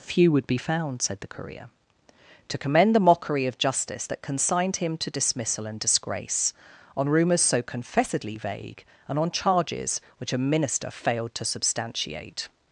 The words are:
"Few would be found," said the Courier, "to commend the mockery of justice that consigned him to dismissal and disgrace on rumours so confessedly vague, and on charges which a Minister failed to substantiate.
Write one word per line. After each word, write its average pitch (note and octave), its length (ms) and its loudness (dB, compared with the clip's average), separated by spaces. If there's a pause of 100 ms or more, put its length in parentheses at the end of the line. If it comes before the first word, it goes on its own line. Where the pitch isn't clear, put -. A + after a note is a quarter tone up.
"Few F3 300 6
would C#3+ 160 2
be B2+ 100 0
found," D#3 460 -2
said - 180 -4
the - 60 -10
Courier, - 420 -12 (800)
"to - 100 -6
commend F3 380 4
the - 40 8
mockery E3 460 4
of B2 120 -4
justice - 480 -2
that - 160 -8
consigned F3 560 0
him E3 200 -2
to - 120 -4
dismissal A#2 560 -2
and G#2+ 140 -8
disgrace - 720 -2 (420)
on C#3 140 2
rumours E3+ 320 4
so B2+ 200 2
confessedly A#2+ 760 -2
vague, A2 480 -8 (220)
and C#3+ 100 -2
on E3+ 140 0
charges - 680 0 (160)
which - 160 -6
a B2+ 40 0
Minister C3+ 520 0
failed A#2 460 -2
to A2+ 100 -6
substantiate. - 1000 -6 (240)